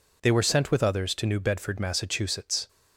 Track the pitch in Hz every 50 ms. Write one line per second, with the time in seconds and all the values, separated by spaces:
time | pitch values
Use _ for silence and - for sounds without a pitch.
0 | _ _ _ _ - 120 117 117 110 - - 147 139 - 151 131 117 101 95 95
1 | 95 95 - - - 107 104 101 98 107 101 98 - - 98 - 95 92 90 -
2 | - 95 - - 107 92 - - - - - - - _ _ _ _ _ _